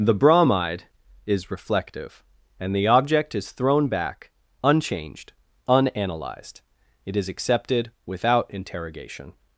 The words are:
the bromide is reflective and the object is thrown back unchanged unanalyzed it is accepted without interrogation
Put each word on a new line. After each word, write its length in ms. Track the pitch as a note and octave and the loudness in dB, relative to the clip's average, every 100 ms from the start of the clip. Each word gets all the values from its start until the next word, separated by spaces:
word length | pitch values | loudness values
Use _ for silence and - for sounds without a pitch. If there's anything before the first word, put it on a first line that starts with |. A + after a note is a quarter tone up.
the 120 | G#2+ | 2
bromide 680 | G2+ C#3+ E3+ D#3+ F#2+ E2+ E2+ - _ _ - - | 4 6 6 4 2 -2 -6 -12 _ _ -16 -4
is 240 | G2+ - | -4 -4
reflective 720 | F#2+ - G2+ - - D2+ - _ _ _ _ | -12 -2 -2 -2 -12 -12 -16 _ _ _ _
and 160 | F#2+ | -4
the 120 | G2 G#2 | 0 4
object 480 | B2 C#3 D3+ D3+ | 4 4 0 0
is 160 | G#2+ - | -6 -8
thrown 360 | - B2+ D3 C#3+ | -4 0 2 0
back 440 | G2 D#2+ - - _ _ _ | -2 -6 -10 -20 _ _ _
unchanged 680 | C3+ D#3 - F2+ D2+ A1+ - _ _ _ - | 2 2 0 -8 -8 -14 -20 _ _ _ 2
unanalyzed 960 | C3 C3+ G#2+ G2 E2 C2+ G1+ - - _ _ _ _ | 4 4 0 -4 -4 -8 -12 -18 -20 _ _ _ _
it 120 | - G2 | -4 -4
is 100 | F#2+ | -4
accepted 640 | F2+ - A#2+ - B2 A#2 _ - | -6 -2 -2 0 -2 -2 _ -12
without 420 | F#2+ A#2 A#2+ - | -4 2 2 0
interrogation 840 | G2 F#2 F2+ E2 D2+ B1+ - C#2 _ _ | -10 -10 -10 -10 -12 -16 -16 -18 _ _